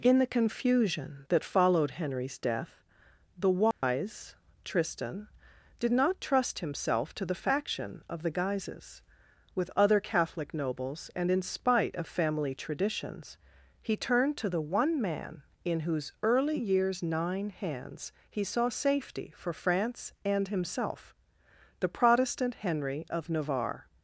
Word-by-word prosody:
In 250 +2 +7
the 260 -1 +5
confusion 220 - +1
that 170 -3 +4
followed 180 -6 +4
Henry's 135 -5 -4
death, 115 -2 -3 0.6
the 190 +1 +4
wise" 185 - 0 0.3
Tristan" 185 +3 -2 0.5
did 235 0 +1
not 275 +10 +4
trust 265 -3 +2
himself 145 - -1
to 195 - -4
the 185 - -1
faction 275 +8 -1
of 170 -1 -7
the 170 - 0
Guises. 190 +4 -4 0.5
With 185 -1 -2
other 205 +1 +7
Catholic 165 -6 -1
nobles, 135 +1 -4
and 180 0 +1
in 185 0 +3
spite 240 +4 +2
of 170 -2 -4
family 155 -5 0
traditions, 185 +10 -4 0.5
he 220 -2 0
turned 260 +4 +2
to 210 - -1
the 170 -4 -1
one 245 - +1
man 160 -4 -4 0.2
in 170 -1 +1
whose 155 -3 -3
EARLY 265 +7 +3
YEARS 190 -4 +1
nine 175 +5 -1
hands 160 -10 -7 0.2
he 210 - -2
saw 235 +5 +1
safety 280 +2 -1
for 175 - -4
France 190 +8 -1
and 200 -1 +1
himself, 185 -3 -3 0.7
the - - +1
Protestant 245 +1 +4
Henry 150 -6 -3
of 170 -1 -4
Navarre. 145 -8 -2
185 Hz, 135 wpm, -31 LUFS, 155-225 Hz, 0.7 s, In